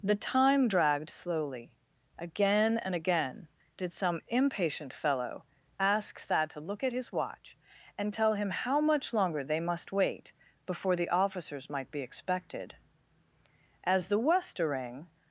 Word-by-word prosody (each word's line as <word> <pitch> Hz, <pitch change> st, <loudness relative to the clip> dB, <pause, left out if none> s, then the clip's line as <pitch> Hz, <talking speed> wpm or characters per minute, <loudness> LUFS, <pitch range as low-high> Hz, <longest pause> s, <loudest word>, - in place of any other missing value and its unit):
The 210 Hz, +2 st, +3 dB
time 265 Hz, +5 st, +4 dB
dragged 155 Hz, -6 st, +2 dB
slowly. 150 Hz, -8 st, -4 dB, 0.4 s
Again 205 Hz, +6 st, +2 dB
and 190 Hz, -5 st, -3 dB
again 165 Hz, 0 st, -1 dB, 0.3 s
did 180 Hz, -2 st, -4 dB
some 175 Hz, -3 st, -1 dB
impatient 195 Hz, -, 0 dB
fellow 130 Hz, -5 st, -2 dB, 0.3 s
ask 205 Hz, +2 st, +2 dB
Thad 155 Hz, -1 st, +1 dB
to 150 Hz, -, -11 dB
look 200 Hz, -, -7 dB
at 260 Hz, -, +2 dB
his 250 Hz, 0 st, -4 dB
watch, -, -, -5 dB, 0.4 s
and 205 Hz, +1 st, -1 dB
tell 220 Hz, +1 st, +3 dB
him 205 Hz, -1 st, -1 dB
how 255 Hz, +10 st, +1 dB
much 300 Hz, -4 st, +2 dB
longer 180 Hz, -9 st, +1 dB
they 155 Hz, +3 st, 0 dB
must 170 Hz, +1 st, -2 dB
wait 195 Hz, 0 st, 0 dB, 0.3 s
before 180 Hz, 0 st, 0 dB
the 175 Hz, -1 st, -1 dB
officers 175 Hz, -6 st, 0 dB
might 140 Hz, -3 st, -5 dB
be 145 Hz, -, -4 dB
expected. 180 Hz, +8 st, -4 dB, 1.1 s
As 185 Hz, -1 st, +3 dB
the 205 Hz, +1 st, +2 dB
westering 160 Hz, -, 0 dB
180 Hz, 140 wpm, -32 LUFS, 155-210 Hz, 1.1 s, time